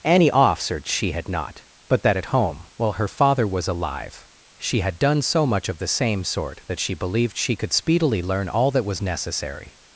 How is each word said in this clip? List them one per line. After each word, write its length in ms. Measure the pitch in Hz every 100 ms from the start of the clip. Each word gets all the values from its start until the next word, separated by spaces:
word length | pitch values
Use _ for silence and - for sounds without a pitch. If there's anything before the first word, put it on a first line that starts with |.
Annie 280 | 151 180 160
answered 560 | 135 123 82 - 80 -
she 240 | - 98
had 160 | 80 82
not, 360 | 87 73 - - _ _
but 160 | 127
that 140 | 113 95
at 80 |
home, 380 | - 131 92 73 - -
while 160 | 113
her 140 | 98 104
father 400 | - 139 131 107
was 200 | 92 87
alive, 600 | 87 80 67 52 - - _ _ -
she 220 | - 120
had 200 | 92 87
done 220 | 143 151
so 240 | - 170
much 240 | 143 101 -
of 80 | 85
the 100 | 90
same 360 | - 120 101
sort 380 | 90 - 71 67 -
that 120 | 87
she 140 | -
believed 440 | 90 90 107 117 -
she 180 | -
could 180 | 113 98
speedily 480 | - - 165 160 101
learn 280 | 87 95 95
all 220 | 110 131
that 140 | 135
was 160 | 101 98
necessary. 760 | 98 82 - - 71 69 - - -